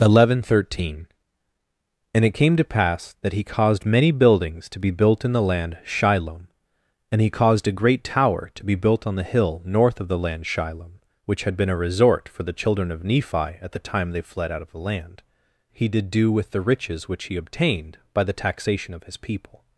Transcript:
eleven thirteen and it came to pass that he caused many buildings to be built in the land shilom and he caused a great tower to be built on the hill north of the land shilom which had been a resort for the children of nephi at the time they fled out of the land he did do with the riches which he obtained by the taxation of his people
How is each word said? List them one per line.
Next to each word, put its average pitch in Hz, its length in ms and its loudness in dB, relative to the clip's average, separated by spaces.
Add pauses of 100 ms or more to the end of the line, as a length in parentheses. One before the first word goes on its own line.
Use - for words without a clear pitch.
eleven 117 380 6
thirteen 87 640 -2 (1040)
and 110 140 4
it 110 80 2
came 160 240 2
to 160 60 2
pass 90 580 -2
that 98 120 -2
he 101 100 -4
caused 107 420 0
many 120 240 4
buildings 101 600 2
to - 100 -12
be 98 100 0
built 104 340 2
in 123 80 -2
the 120 120 0
land 87 420 -2
shilom 87 640 0 (640)
and 110 100 2
he 110 80 2
caused 113 380 2
a 98 100 -2
great 120 260 2
tower 127 520 0
to - 100 -16
be 101 80 0
built 107 320 2
on 104 80 -2
the 95 160 -4
hill 87 340 0
north 107 360 2
of 95 80 -6
the 90 100 -2
land 82 280 -4
shilom 82 480 -8 (320)
which - 180 -4
had 98 120 -2
been 95 140 0
a 90 80 0
resort 92 500 2
for - 140 -14
the 87 120 -6
children 98 360 -2
of 82 140 -8
nephi 87 580 -2
at 92 120 -12
the - 60 -8
time 92 300 -4
they 85 140 -6
fled 82 280 -6
out 78 120 -8
of - 80 -18
the 82 80 -14
land 87 420 -8 (500)
he 117 160 -2
did 104 220 -2
do 110 220 2
with 107 180 -2
the 98 120 -4
riches 90 460 -4
which 90 180 -8
he 92 100 -8
obtained 82 640 -6 (160)
by 101 80 2
the 95 100 -2
taxation 98 640 -4
of 85 80 -16
his - 140 -18
people - 460 -12 (140)